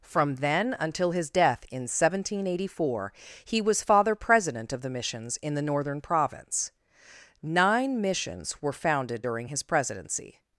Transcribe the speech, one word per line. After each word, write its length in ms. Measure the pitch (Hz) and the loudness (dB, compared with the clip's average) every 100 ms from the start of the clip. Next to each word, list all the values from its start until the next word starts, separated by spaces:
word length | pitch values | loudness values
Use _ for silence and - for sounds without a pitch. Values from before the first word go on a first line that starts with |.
From 360 | - 175 143 131 | 0 2 2 0
then 380 | 143 160 233 254 | 0 2 0 -2
until 320 | 160 156 180 | -4 0 0
his 180 | 175 156 | 0 0
death 340 | 180 160 117 - | 4 4 4 -6
in 180 | 127 123 | -10 -6
seventeen 600 | - 160 190 190 202 190 | 2 2 2 -4 -4 -2
eighty 400 | 180 190 - 156 | -2 -4 -2 -2
four 260 | 113 98 - - - | -2 -6 -10 -20 -20
he 160 | - 226 | -4 0
was 220 | 208 208 | 2 0
Father 340 | - 202 208 | 4 6 6
President 560 | 214 - 226 175 117 113 | 0 4 4 4 -6 -6
of 100 | 127 | -6
the 80 | 131 | -4
missions 460 | 127 110 117 117 - | -4 -6 -6 -8 -6
in 180 | 151 | -4
the 60 | 147 | -2
northern 380 | 147 143 143 143 | 0 0 -2 -6
province. 720 | - 165 147 - - - - _ _ _ - - - _ | 0 2 2 -2 -8 -6 -6 _ _ _ -20 -20 -20 _
Nine 580 | 151 170 185 226 269 254 | -2 4 4 4 0 0
missions 600 | 196 180 - 87 - - | 0 0 -4 -8 -10 -4
were 120 | 143 | -6
founded 500 | 131 165 147 127 120 | -2 0 0 -2 -4
during 280 | 123 117 120 | -4 -4 -6
his 160 | 143 | -8
presidency. 800 | - 135 135 98 82 - - _ _ | 0 0 0 -6 -8 -10 -10 _ _